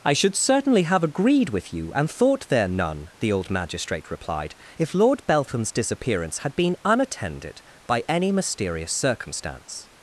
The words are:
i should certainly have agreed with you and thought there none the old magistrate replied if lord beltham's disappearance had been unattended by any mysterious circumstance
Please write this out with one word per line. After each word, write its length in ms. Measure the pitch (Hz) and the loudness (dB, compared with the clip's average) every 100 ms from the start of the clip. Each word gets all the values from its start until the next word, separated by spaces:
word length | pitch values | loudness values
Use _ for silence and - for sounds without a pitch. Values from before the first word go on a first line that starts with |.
i 100 | - | 2
should 220 | 143 196 | 4 2
certainly 480 | - - 269 277 226 | 2 2 4 4 4
have 200 | 165 190 | 4 2
agreed 460 | 165 143 214 285 185 | 2 2 4 4 2
with 240 | 101 - | -2 -4
you 200 | 82 80 | -6 -4
and 160 | - 156 | -2 -2
thought 380 | - 254 269 - | 2 2 2 0
there 200 | 127 95 | 2 2
none 440 | 92 85 76 76 - | 0 -2 -4 -12 -4
the 120 | 110 | 0
old 200 | 98 90 | 0 0
magistrate 580 | 95 87 87 - 82 - | -4 -4 -8 -6 -6 -6
replied 460 | 80 - 78 76 - - - | -10 -6 -6 -6 -12 -20 -6
if 180 | 160 | -2
lord 300 | 180 233 277 - | 2 2 2 2
beltham's 460 | 151 131 120 110 | 0 2 -4 -2
disappearance 680 | - 110 107 - 95 82 - | -2 -2 -4 -2 0 -2 -4
had 160 | 143 | -4
been 220 | - 175 180 | 0 0 0
unattended 760 | 196 233 269 - 90 69 73 - - - | 0 2 0 -4 -8 -8 -12 -16 -20 -20
by 180 | - 120 - | -2 -2 0
any 240 | 170 190 | 0 2
mysterious 640 | 196 - - 95 82 80 | 0 -2 -4 -4 -4 -4
circumstance 960 | - 139 113 - - 78 65 - - - - | -2 0 -2 -6 -8 -8 -12 -16 -16 -18 -20